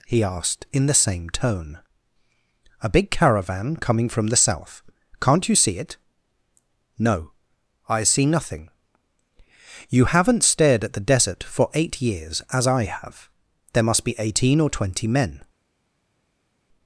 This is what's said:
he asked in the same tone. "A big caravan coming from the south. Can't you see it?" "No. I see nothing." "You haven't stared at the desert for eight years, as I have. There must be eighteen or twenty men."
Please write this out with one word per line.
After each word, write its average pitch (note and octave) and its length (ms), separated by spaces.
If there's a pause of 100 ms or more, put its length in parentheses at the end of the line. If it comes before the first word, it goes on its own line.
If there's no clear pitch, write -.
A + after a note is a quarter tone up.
he A#2 180
asked F#2 480
in C3+ 160
the D3 60
same F2 360
tone. E2+ 500 (1000)
"A G#2+ 80
big G3+ 220
caravan G#2 680
coming A#2 320
from G#2+ 180
the A2+ 80
south. - 460 (400)
Can't C#3 260
you A3 80
see F#2 240
it?" - 200 (1000)
"No. G#2 340 (560)
I A2+ 160
see C#3 220
nothing." C3+ 440 (1200)
"You B2 160
haven't F3 400
stared C#3 400
at G#2+ 100
the G#2+ 60
desert G2+ 440
for - 300
eight - 280
years, D#2+ 400 (100)
as B2+ 160
I C3 160
have. - 460 (440)
There A#2 100
must A2 200
be A#2+ 140
eighteen B2+ 420
or D3 100
twenty G2+ 380
men." A2 360 (1400)